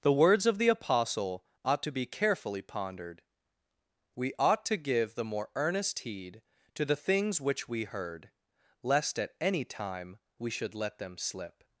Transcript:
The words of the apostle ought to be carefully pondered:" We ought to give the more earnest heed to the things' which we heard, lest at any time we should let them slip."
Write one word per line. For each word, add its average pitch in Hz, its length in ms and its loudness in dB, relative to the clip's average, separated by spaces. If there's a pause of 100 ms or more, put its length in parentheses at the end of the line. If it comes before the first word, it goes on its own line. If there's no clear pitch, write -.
The 143 120 6
words 185 340 6
of 214 100 2
the 226 120 4
apostle 113 760 0 (180)
ought 139 200 0
to 151 80 -6
be 127 160 -4
carefully 143 560 -2
pondered:" 92 580 -8 (960)
We 127 240 -2
ought 170 260 4
to 175 200 -2
give 117 280 2
the 120 100 -4
more 107 300 -4
earnest 175 460 -2
heed 98 420 -10 (320)
to 151 120 -2
the 143 100 2
things' 196 520 0
which - 220 -2
we 117 140 -2
heard, 87 480 -8 (500)
lest 139 380 0
at - 200 -4
any 175 240 0
time 92 540 -8 (220)
we 120 100 -4
should 113 240 -4
let 107 240 -4
them 92 220 -10
slip." - 440 -8 (160)